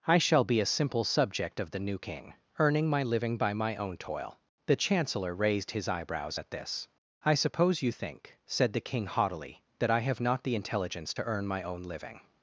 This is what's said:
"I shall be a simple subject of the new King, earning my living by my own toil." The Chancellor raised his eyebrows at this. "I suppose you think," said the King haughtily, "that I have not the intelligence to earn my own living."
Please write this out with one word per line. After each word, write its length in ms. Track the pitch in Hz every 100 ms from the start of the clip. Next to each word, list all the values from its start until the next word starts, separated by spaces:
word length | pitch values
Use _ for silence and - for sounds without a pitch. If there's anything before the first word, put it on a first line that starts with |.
| -
"I 100 | 170
shall 260 | - 151
be 160 | 110 113
a 60 |
simple 380 | 101 - 143 120
subject 560 | 107 - 120 - 85 -
of 120 | 87
the 80 | 95
new 200 | 98 98
King, 340 | - 76 87 - _ -
earning 320 | 151 151 160
my 140 | 143
living 340 | 127 113 117 117
by 160 | 107
my 220 | 104 110
own 220 | 104 101 87
toil." 420 | - 73 57 - _ _
The 100 | -
Chancellor 600 | 139 - 190 151 107 92
raised 360 | 90 107 104 -
his 160 | 110 95
eyebrows 520 | 90 82 80 76 78
at 140 | -
this. 360 | - - - - _ _ _
"I 100 | 156
suppose 480 | 147 - - 180 180
you 80 | 127
think," 480 | - 85 67 - _ _
said 260 | - 123
the 80 | 110
King 260 | - 127 98
haughtily, 560 | - 101 85 69 - _ _
"that 120 | 113
I 100 | 117
have 200 | 123 123
not 240 | 120 131
the 100 | 135
intelligence 640 | 113 - 110 90 90 80
to 120 | -
earn 220 | 117 104 101
my 160 | 95
own 220 | 87 90
living." 360 | 90 80 69 57 _ _